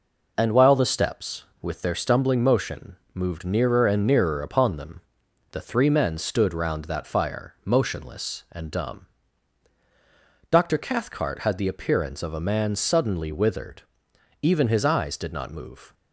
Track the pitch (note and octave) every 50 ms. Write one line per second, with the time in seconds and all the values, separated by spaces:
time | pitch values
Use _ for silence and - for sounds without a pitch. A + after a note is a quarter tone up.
0 | _ _ _ _ _ _ _ - A2+ A2+ G#2+ B2+ B2+ C#3 C#3 B2+ B2+ - - -
1 | E2+ - - _ - - - - - _ _ _ - F2 E2 - - G#2+ - -
2 | - - A#2+ C3 C3 C3 C3 B2 A#2+ C3+ B2+ G#2+ - - D2+ - - - F2+ _
3 | _ _ _ F#2 F#2 F2+ E2+ E2 - F#2 G2 A2+ B2 B2 A#2+ A#2+ A#2+ G#2 G2+ G#2
4 | G2+ A2+ C#3+ B2+ F#2+ E2 D2+ D2 C#2+ C#2+ - C3 C3 A2 E2+ C#2+ C#2 D#2+ D#2+ E2
5 | _ _ _ _ _ _ _ _ _ _ - D#2+ - - - A#2 C#3 D3 D3 D3+
6 | B2+ F2 D#2+ D#2 - - - A#2+ G#2+ F#2 D#2+ E2 E2+ E2 D#2+ D#2 D2+ D#2 D#2+ D2+
7 | - - - G2+ D#2+ D2+ - B1+ - - _ _ _ G2+ A2+ C3 B2+ - - -
8 | D2 - - - - - - - _ _ - E2+ E2 D2+ - F2+ D2+ C2 - G2
9 | F#2+ _ _ _ _ _ _ _ _ _ _ _ _ _ _ _ _ _ _ _
10 | _ _ _ _ _ _ _ _ _ _ - E3+ E3+ - D#3 D3 - - B3 A#3+
11 | G#3+ - - - - C#2+ C#2 - - A2 F#2+ F#2 G2 F#2+ F#2 - - - D3+ G2+
12 | D#2 C#2 C#2 - - D#2+ D2+ D#2 E2 F#2+ G#2+ A2 G#2+ G#2+ G#2 - - - - E3
13 | C#3+ A2+ F#2+ E2 D#2+ D#2 D#2 D#2 G#2 A2 G2 D2+ - - - - _ _ _ _
14 | _ _ _ _ _ _ _ _ - E3 F3+ D3+ C#3 A2 A2+ G#2 A2+ D3 E3 C3+
15 | E2 D2 - - - D#2+ D#2+ D2 B1+ A1 D#2+ D#2+ B1+ A1 B1 - - - _ _
16 | _ _